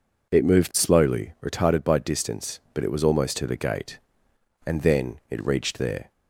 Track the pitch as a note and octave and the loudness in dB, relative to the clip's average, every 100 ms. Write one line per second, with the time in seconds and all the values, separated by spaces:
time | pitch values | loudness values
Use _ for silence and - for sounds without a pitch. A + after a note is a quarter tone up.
0 | _ _ _ E2 D2 F#2 D#2+ - - E2+ | _ _ _ 2 6 4 4 -2 4 4
1 | D2 A#1+ G#1 - - - E2+ E2 D#2 D2+ | 4 0 -6 -10 -10 0 0 2 2 0
2 | C#2+ D2 - A1 - - _ - G1+ D2 | 0 -4 -4 -8 -10 -14 _ -6 -4 0
3 | D#2 D#2 C#2 - B1+ B1 C2 G1+ - - | 2 2 -2 -4 -6 -4 -4 -4 -8 -18
4 | _ _ _ _ _ _ - D#2+ D#2+ C#2+ | _ _ _ _ _ _ -6 0 2 2
5 | B1+ - _ A1+ G#1 C#2 - - B1 G1+ | 0 -10 _ -6 -2 -2 -2 -4 -4 -4
6 | - _ | -10 _